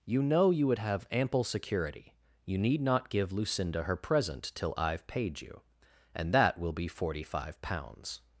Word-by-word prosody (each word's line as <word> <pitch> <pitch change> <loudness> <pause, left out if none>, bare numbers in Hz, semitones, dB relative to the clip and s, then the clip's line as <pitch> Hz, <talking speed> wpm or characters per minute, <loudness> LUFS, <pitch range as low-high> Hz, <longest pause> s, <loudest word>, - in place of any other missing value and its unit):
"You 130 +6 +2
know 165 +7 +6
you 155 -5 +4
would 120 -4 +3
have 100 -2 -2
ample 125 +1 +2
security. 105 - -4 0.3
You 95 +6 -3
need 125 +10 +3
not 130 -1 +2
give 100 -2 0
Lucinda 95 -5 -1
her 90 +2 0
present - - 0
till - - -3
I've 80 0 -2
paid 100 - -4
you, - - -16 0.5
and 80 +2 -3
that - - +6
will 85 -1 -3
be 85 +2 -4
forty 80 -2 -4
five - - -7
pounds." - - -7
100 Hz, 180 wpm, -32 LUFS, 85-130 Hz, 0.5 s, know